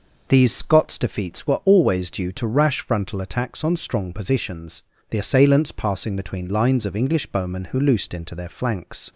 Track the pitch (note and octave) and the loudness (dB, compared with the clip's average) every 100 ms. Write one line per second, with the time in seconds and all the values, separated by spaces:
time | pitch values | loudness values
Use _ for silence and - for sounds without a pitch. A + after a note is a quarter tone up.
0 | _ _ _ C3+ B2+ - - D#3 - - | _ _ _ 4 4 0 4 2 2 -4
1 | A#2 - F#2 - - C#3 - G3+ B2 F#2 | -4 -4 -6 -6 -2 0 4 6 6 2
2 | F2+ - F2+ - A2+ B2+ D3+ - - G#2+ | -2 -4 -4 -2 0 2 0 -2 -2 -2
3 | G2 G2 F#2+ - B2+ - D#3 F3 - A2 | -2 -6 -4 -4 -4 -4 -2 -2 0 -2
4 | F#2 - F2+ C3 - E2+ E2 - _ _ | -4 -6 -2 -2 -2 -8 -10 -12 _ _
5 | _ G#2+ - C3 C#3+ C#3+ D#3 - G#2+ G2 | _ -4 2 4 6 6 2 -2 -2 -2
6 | A2 G2 - F#2 F2+ G#2 B2 C3 G#2+ G2 | -2 -4 -4 -6 -2 0 2 2 0 -2
7 | C3 D#3+ - G2 F2+ F#2 F#2 C3 C#3+ A2+ | 0 -2 -2 -4 -2 -6 -4 0 2 2
8 | - F2 E2 E2+ F2 - B2 G2 - - | 0 -6 -8 -8 -10 -4 -4 -4 -6 -10
9 | - | -10